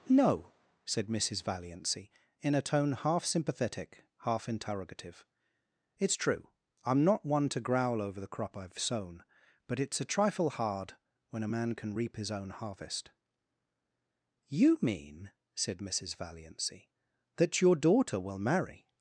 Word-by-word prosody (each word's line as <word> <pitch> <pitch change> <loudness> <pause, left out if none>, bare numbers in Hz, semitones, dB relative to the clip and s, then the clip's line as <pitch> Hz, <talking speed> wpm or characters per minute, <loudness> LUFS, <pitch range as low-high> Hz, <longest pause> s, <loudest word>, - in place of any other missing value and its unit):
No,' 260 -2 +6 0.3
said - - -1
Missus 105 -2 +1
Valiancy, 90 +2 -4 0.3
in 145 -1 +2
a 140 - +4
tone 145 0 +2
half 160 +5 +1
sympathetic, 170 -2 -2 0.2
half 115 0 -1
interrogative. 105 -5 -7 0.7
It's - - +3
true. - - -1 0.3
I'm 130 +4 +4
not 200 +1 +4
one 145 -1 +2
to 130 - -2
growl 125 -2 +1
over 100 -1 -6
the 95 - -9
crop 105 -2 -7
I've 95 -2 -12
sown, 95 -8 -3 0.4
but 125 - -3
it's 140 0 0
a - - -2
trifle 195 -2 +2
hard 105 -6 -3 0.4
when 110 -1 -5
a 110 +1 -2
man 115 0 -1
can 105 -1 -7
reap 115 +2 -3
his 105 -2 -5
own 100 -2 -6
harvest 100 0 -7 1.4
You 295 - +6
mean,' 85 -1 -3 0.2
said - - -1
Missus 95 -2 -2
Valiancy, 85 -2 -7 0.5
that 170 +3 +4
your 180 0 +9
daughter 170 - +5
will 95 +1 -7
marry. 100 - 0
115 Hz, 145 wpm, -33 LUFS, 100-145 Hz, 1.4 s, your